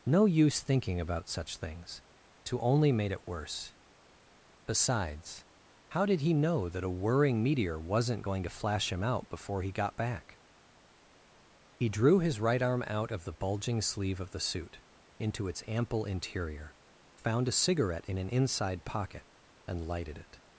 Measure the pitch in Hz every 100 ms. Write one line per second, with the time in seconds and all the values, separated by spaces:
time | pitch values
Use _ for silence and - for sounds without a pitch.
0 | - 170 214 156 151 - - 135 - 87
1 | 85 85 - - 78 - 82 85 85 -
2 | - - - - - 123 120 143 151 117
3 | 104 95 - 85 76 - - - - -
4 | - - - - - - - 110 - 117
5 | 85 76 - - - - - - - 165
6 | 196 185 147 156 151 165 87 90 92 90
7 | 101 131 143 113 117 147 90 80 80 107
8 | 120 110 101 95 92 - 107 104 - 90
9 | 110 113 - 87 - 98 95 95 101 -
10 | 117 104 - - - - - - - -
11 | - - - - - - - - 117 101
12 | 127 190 165 104 113 123 123 123 - 107
13 | 113 104 92 85 95 101 120 117 - -
14 | 98 92 87 95 - 90 80 - - -
15 | - - 107 - 95 - - 110 117 113
16 | 104 92 - 95 82 76 76 - - -
17 | - - 117 117 123 - - 175 101 85
18 | - 92 92 127 131 - 98 92 - 110
19 | 95 85 - - - - - 90 82 85
20 | 80 73 82 - -